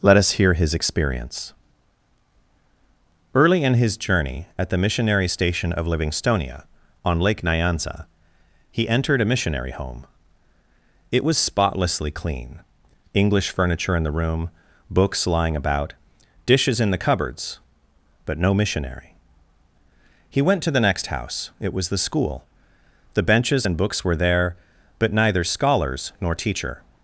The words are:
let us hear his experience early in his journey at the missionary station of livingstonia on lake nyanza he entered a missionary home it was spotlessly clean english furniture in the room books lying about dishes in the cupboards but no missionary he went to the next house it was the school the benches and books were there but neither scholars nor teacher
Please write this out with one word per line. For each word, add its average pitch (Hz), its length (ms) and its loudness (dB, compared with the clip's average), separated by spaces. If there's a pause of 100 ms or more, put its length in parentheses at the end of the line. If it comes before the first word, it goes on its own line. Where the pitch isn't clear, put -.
let 101 140 8
us 101 140 4
hear 92 220 4
his 80 200 2
experience 65 800 -4 (1800)
early 165 280 4
in 127 120 2
his 120 220 2
journey 76 500 -2 (100)
at 92 140 -4
the 92 60 0
missionary 101 500 2
station 87 480 -2
of 82 140 -4
livingstonia 78 760 -2 (400)
on 87 160 0
lake 101 220 0
nyanza 82 640 -2 (680)
he 113 160 -2
entered 131 340 0
a 107 40 2
missionary 73 480 -2
home 65 340 -12 (1040)
it 123 140 0
was 160 120 2
spotlessly 92 760 0
clean 65 500 -8 (520)
english 101 360 4
furniture 87 440 0
in 82 120 0
the 76 120 -2
room 82 340 -2 (380)
books 92 380 2
lying 82 300 0
about 71 380 -2 (500)
dishes 123 340 2
in 107 120 2
the 92 140 -2
cupboards 87 540 -4 (680)
but 76 140 -4
no 95 160 4
missionary 71 640 -4 (1120)
he 135 120 0
went 175 220 2
to 160 80 -2
the 120 160 2
next - 200 0
house - 520 -8
it 95 140 -4
was 92 140 -2
the 98 160 -4
school 90 420 -4 (680)
the 92 100 2
benches 120 400 2
and 87 140 0
books 95 260 -2
were 85 160 0
there 87 380 2 (420)
but 220 140 2
neither 107 320 2
scholars 82 680 -2 (100)
nor 85 140 -2
teacher 78 500 -6 (200)